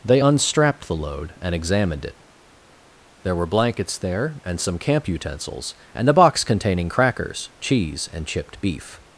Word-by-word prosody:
They 125 +3 +6
unstrapped 145 +1 +4
the 90 - -3
load 75 -3 -8
and 90 -1 -3
examined 85 -2 -1
it. - - -13 1.0
There 90 - -1
were 85 0 -1
blankets 110 +6 0
there 130 +11 -3
and 90 -2 -5
some 85 -1 -2
camp 145 - 0
utensils, 85 -4 -6 0.2
and 120 - -1
a 150 - +8
box 170 -4 +7
containing 95 -6 0
crackers, 125 +7 0
cheese, 90 - -1
and 80 -2 -8
chipped - - -7
beef. - - -6
100 Hz, 155 wpm, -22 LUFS, 85-135 Hz, 1.0 s, a